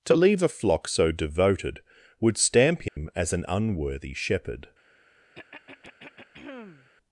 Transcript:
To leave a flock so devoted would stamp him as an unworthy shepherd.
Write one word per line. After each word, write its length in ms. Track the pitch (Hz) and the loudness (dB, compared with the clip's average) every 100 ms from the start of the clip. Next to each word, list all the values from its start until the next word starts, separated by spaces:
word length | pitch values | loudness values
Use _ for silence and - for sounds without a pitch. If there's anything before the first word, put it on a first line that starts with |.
To 100 | - | 2
leave 260 | 165 185 202 | 4 6 4
a 80 | 170 | 0
flock 380 | - 104 80 - | 0 0 0 0
so 240 | - 82 | 0 2
devoted 680 | 80 78 78 95 95 71 - _ _ _ _ | 2 -4 2 2 2 -4 -10 _ _ _ _
would 180 | 113 110 | 0 2
stamp 460 | - 120 139 170 | 2 4 4 2
him 260 | - - 78 | -6 -8 -8
as 180 | - 87 | -4 -2
an 120 | 87 - | -2 -2
unworthy 640 | 95 110 87 71 67 67 | -2 -2 -2 -4 -6 -10
shepherd. 560 | 67 - 95 - 57 - _ _ _ _ _ _ - - - - - - _ - - - - 285 262 208 147 131 _ _ | -10 -4 -4 -4 -12 -16 _ _ _ _ _ _ -20 -20 -20 -20 -20 -20 _ -20 -20 -20 -20 -18 -18 -20 -20 _ _ _